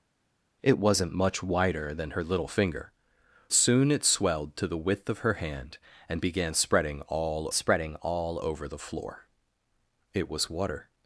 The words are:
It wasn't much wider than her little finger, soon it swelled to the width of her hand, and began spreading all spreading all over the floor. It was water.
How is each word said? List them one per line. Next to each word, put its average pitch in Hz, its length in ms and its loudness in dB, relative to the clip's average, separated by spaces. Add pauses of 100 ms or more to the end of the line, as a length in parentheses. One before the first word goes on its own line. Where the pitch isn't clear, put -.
(600)
It 135 160 4
wasn't 98 360 2
much 92 280 2
wider 87 520 0
than 78 180 -6
her 87 120 -4
little 85 240 0
finger, - 440 0 (600)
soon 135 400 6
it 139 120 0
swelled 78 520 0
to 95 120 -2
the 82 100 -2
width 92 300 0
of 113 120 -4
her 113 140 2
hand, 71 440 -8 (320)
and 82 100 -4
began 85 360 -2
spreading 76 460 2
all 78 500 -2
spreading 80 420 0
all 85 460 -2
over 76 260 -4
the 71 100 -10
floor. - 500 -10 (840)
It 85 140 -2
was 78 220 -4
water. 82 400 -6 (160)